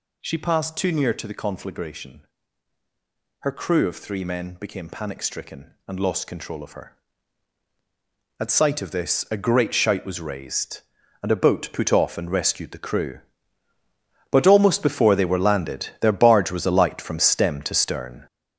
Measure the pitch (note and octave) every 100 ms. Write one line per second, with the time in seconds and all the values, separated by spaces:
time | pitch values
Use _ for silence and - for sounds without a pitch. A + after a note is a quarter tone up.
0 | _ _ - D#3+ E3+ D#3+ D3+ - F#3 D#3+
1 | C3 A2 G2+ G2+ G#2+ F#2 G2 F2 E2 D#2
2 | C2+ C2+ _ _ _ _ _ _ _ _
3 | _ _ _ _ C#3+ C3+ - E3 G2 E2+
4 | - G2 F2+ F2+ F2+ F2+ G2+ G2+ E2+ -
5 | G#2 - - - - C#2+ C#2+ _ - F#2+
6 | F#2+ F2 - F2 - D#2 D2 C#2+ - _
7 | _ _ _ _ _ _ _ _ _ _
8 | _ _ _ _ A#2 - D3+ - F2+ F2+
9 | E2+ - - G#2+ G2 B2 A2+ - A2+ G2+
10 | G2 F2+ D#2 C#2 C2+ - - - _ _
11 | _ _ G#2 G#2 D3+ G2 - - A2+ G2+
12 | D#2 - E2+ F2+ E2 - D2 E2 - G2+
13 | D2 B1+ _ _ _ _ _ _ _ _
14 | _ _ _ C3+ E3+ G3+ G3+ - D3 -
15 | A2+ G2 F2+ F2+ G2 G2+ D2+ C2+ - -
16 | A2 G2 A#2+ A2 F2+ F2+ F#2 F#2 F2 -
17 | - E2 - - F#2+ C#2+ - - - D2
18 | B1 B1 - _ _